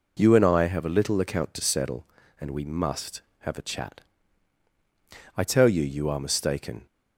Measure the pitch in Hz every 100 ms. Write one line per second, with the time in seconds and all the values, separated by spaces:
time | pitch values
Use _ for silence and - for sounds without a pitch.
0 | _ - 107 113 98 85 87 92 80 87
1 | 107 101 92 90 76 - - - 65 62
2 | - _ _ _ 73 69 73 80 80 69
3 | - - _ _ - - - - 62 -
4 | _ _ _ _ _ _ _ _ _ _
5 | _ - - - 90 135 127 87 71 69
6 | 73 71 69 - 76 71 - 55 - _
7 | _